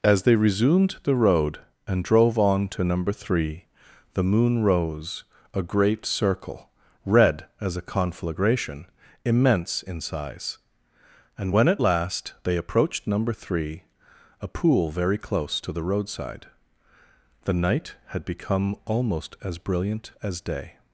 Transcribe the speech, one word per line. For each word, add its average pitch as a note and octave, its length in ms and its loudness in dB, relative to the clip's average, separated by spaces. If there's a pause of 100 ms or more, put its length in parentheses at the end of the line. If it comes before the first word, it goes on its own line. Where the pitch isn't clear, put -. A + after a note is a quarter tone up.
As G#2 200 4
they A#2+ 120 6
resumed A2+ 680 2
the C#3 120 2
road F2 440 2 (260)
and F#2 180 -2
drove A2+ 360 4
on G2 300 2
to - 140 -4
Number F2+ 280 0
Three E2 540 -2 (500)
the F#2+ 80 0
moon A2+ 400 2
rose, E2 640 0 (280)
a G2 80 -2
great G2+ 460 0
circle, - 640 -4 (340)
red G2 400 4 (160)
as F#2 160 -4
a F2 60 -8
conflagration, F2 1040 -4 (360)
immense A#2 600 2
in F2 180 -8
size. - 560 -8 (800)
And F#2+ 160 -4
when A2 160 4
at E3+ 140 0
last F2 640 -2
they F2+ 140 0
approached - 500 -2
Number A2 260 0
Three, E2 520 -4 (540)
a G2+ 100 -10
pool G2 420 0
very F2+ 260 0
close D#2+ 440 -4
to - 120 -8
the D#2+ 120 -4
roadside, F2+ 640 -6 (960)
the F#2+ 100 -2
night F2+ 420 -2 (120)
had E2 180 -8
become G2 500 -2 (100)
almost A2 560 -4
as F2+ 160 -6
brilliant G2 540 -4 (100)
as F#2+ 200 -6
day. D2+ 360 -8 (160)